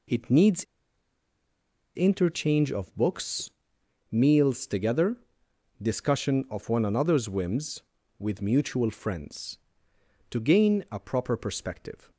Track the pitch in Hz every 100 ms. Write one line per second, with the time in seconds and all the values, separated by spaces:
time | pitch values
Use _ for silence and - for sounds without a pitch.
0 | _ 117 - 135 208 175 - _ _ _
1 | _ _ _ _ _ _ _ _ _ -
2 | 185 190 175 - 156 151 143 101 95 -
3 | 143 - - - - _ _ _ _ _
4 | _ 113 139 151 139 123 - 98 107 131
5 | 185 240 _ _ _ _ _ _ 104 -
6 | - 139 - 135 131 107 - 117 107 110
7 | 160 151 107 95 87 120 151 - _ _
8 | _ _ 104 101 98 127 147 127 113 -
9 | 110 87 71 - - - _ _ _ _
10 | _ _ _ 117 113 196 214 208 - 104
11 | - 127 - 117 107 - - - - -
12 | _